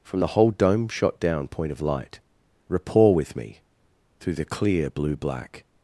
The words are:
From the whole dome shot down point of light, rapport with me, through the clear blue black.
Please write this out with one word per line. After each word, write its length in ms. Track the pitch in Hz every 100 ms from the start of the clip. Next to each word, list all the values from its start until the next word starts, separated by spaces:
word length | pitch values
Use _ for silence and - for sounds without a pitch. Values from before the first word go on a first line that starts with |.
From 200 | - 95
the 100 | 90
whole 220 | 107 113
dome 400 | 107 95 104 113
shot 300 | - 98 -
down 280 | 87 80 69
point 240 | - 78
of 100 | 76
light, 400 | 76 69 - - _ _ _ _ _
rapport 460 | 90 - 110 110
with 200 | 87 71
me, 260 | 67 53 - _ _ _ _ _ _
through 160 | -
the 100 | 78
clear 440 | 78 - 104 90 71
blue 300 | 71 73 73
black. 480 | 73 64 62 - _ _